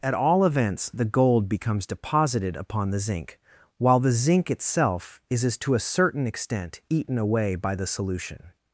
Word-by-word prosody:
At 135 0 0
all 175 +7 +4
events 130 - 0
the 120 - -2
gold 120 -2 +4
becomes 105 -1 -2
deposited 120 - -1
upon 100 +2 -4
the 100 - -2
zinc, 100 -5 -5 0.4
while 125 +1 +5
the 130 +1 +3
zinc 165 +10 +3
itself 125 - -1
is 125 -1 0
is 125 -2 0
to 135 - +1
a - - +2
certain 145 - +1
extent 110 -6 -6
eaten 150 -5 -1
away 105 -2 0
by 95 +2 -3
the 95 0 -5
solution. 90 -2 -6
115 Hz, 170 wpm, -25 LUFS, 100-135 Hz, 0.4 s, while